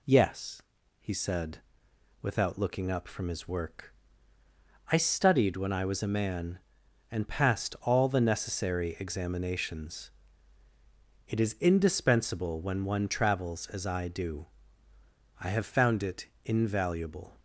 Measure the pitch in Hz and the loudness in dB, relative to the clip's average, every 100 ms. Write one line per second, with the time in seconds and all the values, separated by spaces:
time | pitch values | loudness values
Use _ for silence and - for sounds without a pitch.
0 | - 131 101 - - - _ _ _ _ | 8 6 6 0 -14 -16 _ _ _ _
1 | - 98 - 90 80 78 _ _ _ _ | -6 -4 -2 -2 -2 -8 _ _ _ _
2 | _ _ 104 - 95 - 98 - 92 90 | _ _ -6 -2 -2 0 -4 -2 -4 -4
3 | - - 87 82 - 90 82 - - _ | -6 -6 -6 -6 -6 -4 -6 -10 -20 _
4 | _ _ _ _ _ _ _ _ - 165 | _ _ _ _ _ _ _ _ -2 0
5 | - - 190 165 101 92 95 95 95 98 | 0 4 4 6 2 0 -2 0 0 0
6 | 101 104 101 90 85 90 _ _ _ _ | 0 0 0 -2 -6 -8 _ _ _ _
7 | _ 113 104 - 139 110 - - - 127 | _ -6 -4 2 2 2 -6 -6 2 2
8 | 131 131 117 107 - - 95 90 85 - | 4 4 4 2 -2 -4 -2 0 -2 -4
9 | 95 95 87 90 90 90 - 80 78 - | -6 -4 -4 -2 -2 -4 -6 -8 -10 -12
10 | - - - _ _ - - _ - _ | -16 -20 -20 _ _ -20 -20 _ -20 _
11 | _ _ - 110 110 - 175 190 190 - | _ _ -6 0 0 2 4 6 4 2
12 | - 120 - 87 90 80 92 95 95 104 | 4 4 2 -4 -4 -4 -2 -2 0 0
13 | 101 - 107 95 87 85 - 101 95 90 | 0 2 2 2 -2 -8 -8 -8 -4 -4
14 | 90 87 85 76 - - - _ - - | -4 -4 -4 -6 -12 -20 -20 _ -20 -20
15 | - _ _ - - 107 101 - 123 110 | -20 _ _ -10 -4 -2 0 2 4 2
16 | 95 - - _ - 113 113 101 90 85 | -2 -6 -16 _ -2 0 2 0 0 -2
17 | 80 78 - - | -6 -10 -16 -18